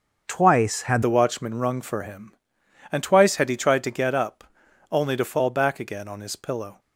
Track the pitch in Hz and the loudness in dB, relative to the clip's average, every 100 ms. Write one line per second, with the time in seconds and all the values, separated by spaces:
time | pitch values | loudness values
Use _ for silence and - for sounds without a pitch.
0 | _ _ - - 180 139 110 - - 123 | _ _ -14 4 6 6 2 -2 -2 0
1 | 120 120 120 - 117 113 123 127 - 110 | 4 4 4 0 -8 -4 -4 -4 -6 -8
2 | 98 98 110 _ _ _ _ _ - 147 | -8 -14 -20 _ _ _ _ _ -8 -8
3 | - 190 196 - 131 123 147 135 127 117 | 2 4 4 2 -2 0 2 0 -2 -4
4 | 131 135 110 _ - _ _ _ _ 156 | -2 -2 -4 _ -20 _ _ _ _ -2
5 | 147 127 120 147 127 127 135 - 113 101 | 0 -2 -2 0 0 0 -2 -2 -12 -10
6 | 104 101 104 - - 123 101 - _ | -12 -14 -12 -12 -8 -8 -8 -16 _